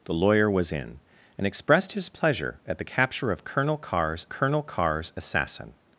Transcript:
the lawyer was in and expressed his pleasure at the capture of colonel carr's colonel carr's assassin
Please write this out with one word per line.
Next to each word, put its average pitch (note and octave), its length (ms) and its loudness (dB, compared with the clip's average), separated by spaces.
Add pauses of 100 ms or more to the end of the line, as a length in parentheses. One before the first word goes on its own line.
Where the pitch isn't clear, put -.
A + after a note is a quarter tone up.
the F2 80 -2
lawyer G#2 360 6
was F#2 220 2
in C2 280 -6 (380)
and G2 80 -2
expressed D#3 480 2
his G3 160 -4
pleasure E2 560 -2
at - 120 -6
the E2+ 60 -8
capture B2+ 500 0
of E2+ 120 -4
colonel C#3+ 340 -2
carr's D#2+ 500 -2
colonel D3 340 0
carr's D#2+ 540 0
assassin - 560 -2 (260)